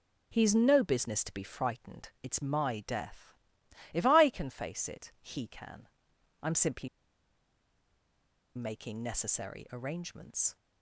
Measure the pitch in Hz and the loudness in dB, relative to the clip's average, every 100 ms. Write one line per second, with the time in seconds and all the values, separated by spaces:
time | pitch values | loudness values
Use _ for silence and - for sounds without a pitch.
0 | _ _ _ 226 220 220 247 285 202 127 | _ _ _ 4 6 6 8 6 6 0
1 | - 107 - 101 95 - 127 117 - - | 0 -4 -4 -8 -10 -2 -2 -2 -14 -16
2 | - _ 127 - 139 147 143 110 - 113 | -18 _ -8 -4 -2 0 0 -4 -4 -6
3 | - - - _ _ _ _ - - 165 | -6 -14 -20 _ _ _ _ -20 -6 0
4 | 220 311 302 - 139 - 87 - - - | 6 8 8 4 -8 -6 -8 -6 -8 -10
5 | - _ - - 117 - 107 - 113 _ | -16 _ -10 -8 -8 -12 -14 -16 -18 _
6 | _ _ _ _ 156 160 156 123 131 _ | _ _ _ _ -4 2 0 0 -10 _
7 | _ _ _ _ _ _ _ _ _ _ | _ _ _ _ _ _ _ _ _ _
8 | _ _ _ _ _ 123 113 110 - 110 | _ _ _ _ _ -8 -8 -8 -8 -6
9 | 120 - 107 - 98 107 - 123 131 170 | -6 -4 -4 -6 -8 -10 -12 -10 -6 -6
10 | 175 - - - - - _ _ | -8 -12 -12 -6 -6 -6 _ _